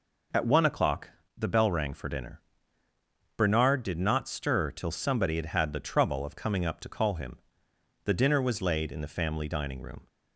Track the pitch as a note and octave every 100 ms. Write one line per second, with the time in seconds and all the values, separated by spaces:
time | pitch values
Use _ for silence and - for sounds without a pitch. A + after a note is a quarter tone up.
0 | _ _ _ - D2 D3 D#3+ - D#2 D2
1 | - _ _ - G#2+ A2 A2 E2 D2 C#2+
2 | D2 C#2 A#1 - _ _ _ _ _ _
3 | _ _ _ - G2+ A2 C3 C#3 G#2 E2+
4 | G2 B2+ - - D3+ A#2 D2+ - E2+ -
5 | - B2+ F2 D#2+ D#2 F2+ D#2 C#2+ - -
6 | A2 C2+ C#2+ - A2 G2 F2 - - -
7 | A2 E2+ B1+ - _ _ _ _ _ _
8 | - F#2 C3+ D3 B2+ G#2+ F#2 D#2+ D#2 D2
9 | D2+ - D#2+ D#2 D2+ D#2 C#2 C2 B1 C2
10 | - _ _